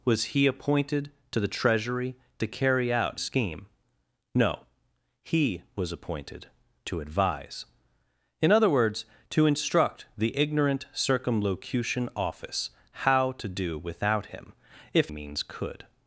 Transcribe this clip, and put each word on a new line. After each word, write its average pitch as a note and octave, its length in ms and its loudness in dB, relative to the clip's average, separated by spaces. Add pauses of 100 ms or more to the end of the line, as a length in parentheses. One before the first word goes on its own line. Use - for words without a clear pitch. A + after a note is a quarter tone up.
Was A2+ 220 2
he C#3 220 2
appointed C#3+ 640 0 (180)
to - 100 -2
the G2+ 80 0
Treasury B2 680 0 (240)
to A2 80 0
carry B2+ 440 0
out A#2 280 0
scheme? G2 500 -4 (680)
No. G#2+ 300 2 (580)
He C3 400 0 (140)
was F2 160 -2
appointed" D2 560 -10 (380)
to F2 120 -4
advise." D2+ 680 -2 (760)
In D#3+ 100 4
other A3 180 6
words, A#2 360 2 (260)
to D#3 160 4
instruct D3 600 0 (100)
the G#2+ 200 0
ignorant D3 560 0
Circumlocution A#2 1200 0
Office - 540 -4 (360)
how C3 260 4
to B2+ 140 -10
do F2+ 320 -2
without G2 480 -2
him, - 260 -14 (400)
if D3+ 200 2
means D2 340 -8
could. - 420 -10 (220)